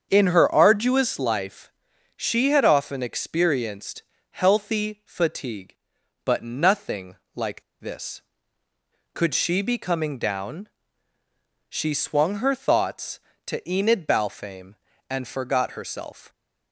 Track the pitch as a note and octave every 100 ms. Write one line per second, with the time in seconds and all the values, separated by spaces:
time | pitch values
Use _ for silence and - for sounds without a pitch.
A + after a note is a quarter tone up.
0 | _ G3 F#3+ E3+ D3 C#3 F3+ G#3 A#3+ C4
1 | B3+ - B2 G#2+ G2 - - _ _ _
2 | _ - - A3+ C4+ D4 A#3 C#3+ - C3+
3 | B2 - - E3 F3 C3+ A2+ G2+ - -
4 | _ _ _ - F#3 G#3 - G#3+ G#3 G#3
5 | _ - E3 - B2+ G#2 F#2 _ _ _
6 | _ _ - B2 A#2 B2 E3+ G#3 - G2+
7 | F#2 G#2+ _ B2 A2 G2+ _ _ A2 F2
8 | - - _ _ _ _ _ _ _ _
9 | _ - E3 - - F3+ G3+ A#3+ - E3
10 | D3+ C3 G#2+ G2 G2+ D#3 G#3+ _ _ _
11 | _ _ _ _ _ _ _ - D#3 C#3+
12 | - D3 E3 G#3 C4 C4+ - A#2 F#2+ -
13 | - - _ _ - D3+ - F#3 G#3 A3+
14 | D3+ A#2+ G#2+ - G#2 F#2+ F#2 A2 _ _
15 | _ C3+ B2 C3+ B2+ C3 B2 - G2 -
16 | - - - _ _ _ _